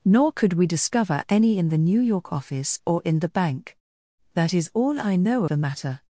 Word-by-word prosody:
Nor 245 Hz, +10 st, +5 dB
could 215 Hz, -, +1 dB
we 180 Hz, +1 st, +3 dB
discover 170 Hz, -, 0 dB
any 215 Hz, +1 st, +4 dB
in 170 Hz, -3 st, 0 dB
the 160 Hz, -, 0 dB
New 180 Hz, +9 st, +3 dB
York 210 Hz, -8 st, -1 dB
office 140 Hz, -1 st, -4 dB
or 170 Hz, 0 st, 0 dB
in 160 Hz, -1 st, +1 dB
the 175 Hz, -, -2 dB
bank. 170 Hz, -7 st, -4 dB, 0.6 s
That 165 Hz, 0 st, 0 dB
is 170 Hz, -2 st, -1 dB
all 275 Hz, +6 st, 0 dB
I 205 Hz, -6 st, -1 dB
know 225 Hz, +6 st, +2 dB
the 150 Hz, -, -2 dB
matter." 140 Hz, -2 st, -4 dB
175 Hz, 205 wpm, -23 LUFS, 155-215 Hz, 0.6 s, Nor